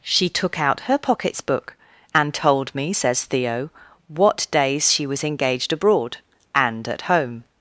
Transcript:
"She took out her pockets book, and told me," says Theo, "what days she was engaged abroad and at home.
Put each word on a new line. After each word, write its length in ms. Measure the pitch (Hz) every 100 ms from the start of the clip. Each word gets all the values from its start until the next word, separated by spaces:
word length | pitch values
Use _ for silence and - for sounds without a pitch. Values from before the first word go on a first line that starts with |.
"She 260 | - - 180
took 300 | - 185 170
out 220 | 143 -
her 160 | - 277
pockets 440 | - 233 185 -
book, 340 | - 135 - - _ _ _
and 180 | 156 147
told 400 | - 156 139 135
me," 200 | 139 139
says 340 | 127 127 123
Theo, 460 | - 131 123 117 147 - - _ _
"what 380 | 156 202 - -
days 420 | 156 135 143 -
she 140 | - 143
was 180 | 139
engaged 480 | 151 147 131 127 -
abroad 460 | 156 202 185 120 - _ _ _
and 320 | 143 123 113 113
at 160 | -
home. 420 | - 175 127 117 - _